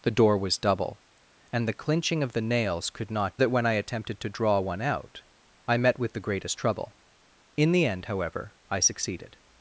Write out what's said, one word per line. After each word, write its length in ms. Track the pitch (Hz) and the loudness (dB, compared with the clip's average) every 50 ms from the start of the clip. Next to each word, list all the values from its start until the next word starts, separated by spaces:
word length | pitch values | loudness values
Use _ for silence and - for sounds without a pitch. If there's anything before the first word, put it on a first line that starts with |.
| - | -2
The 80 | 123 | 0
door 260 | 107 117 113 107 104 | 4 6 6 6 6
was 200 | 98 98 92 - | 2 0 -2 -4
double, 420 | - - 104 98 92 95 - - _ _ _ _ _ _ _ _ _ _ _ | 0 2 0 2 2 -2 -6 -6 _ _ _ _ _ _ _ _ _ _ _
and 160 | - 117 117 | -4 -2 -2
the 60 | 110 110 | -2 -4
clinching 500 | - - - 156 170 160 - 175 156 143 | -4 -2 0 0 0 0 -2 -2 -2 -2
of 100 | 120 - | -2 -2
the 80 | 117 | -4
nails 480 | 110 113 120 120 113 101 87 87 - - | -2 0 0 0 2 0 -2 -2 -4 -6
could 220 | _ - 117 - | _ -8 -8 -4
not 260 | 110 107 101 92 - | -2 -2 -2 -2 2
that 140 | - 131 120 | 2 2 4
when 160 | 127 123 117 | 4 2 2
I 60 | 117 110 | 2 2
attempted 460 | 104 101 - 120 113 107 - 107 - | 0 -2 -2 -8 -8 -6 -8 -8 -6
to 100 | - 104 | -8 -8
draw 300 | 101 - 113 107 101 98 | -4 0 2 2 4 2
one 220 | 95 95 87 95 | 2 -2 -4 -4
out, 400 | 113 143 117 71 - - _ - _ _ _ _ _ _ _ _ _ | -2 -2 -4 -4 -6 -12 _ -20 _ _ _ _ _ _ _ _ _
I 120 | - 120 120 | 0 0 4
met 200 | 123 123 120 - | 4 2 2 2
with 160 | 120 113 _ | -4 -4 _
the 60 | 110 | -6
greatest 380 | 95 110 101 95 - 101 - - | -4 -2 -4 -2 -2 -6 -6 -2
trouble; 360 | - 117 107 - - - - _ _ _ _ _ _ _ _ _ _ _ _ | 0 -2 0 -2 -6 -10 -12 _ _ _ _ _ _ _ _ _ _ _ _
in 160 | - 151 160 | 2 2 4
the 140 | 175 180 160 | 4 4 2
end, 200 | 123 95 90 87 | 2 0 -4 -6
however, 480 | - 104 95 85 82 - - - 104 _ _ _ _ | -4 -4 -2 -2 -4 -4 -8 -10 -10 _ _ _ _
I 100 | 98 98 | -2 2
succeeded. 580 | - - 107 - - - 92 85 - - - _ _ _ _ _ | 2 0 0 0 -6 -6 -6 -8 -10 -18 -20 _ _ _ _ _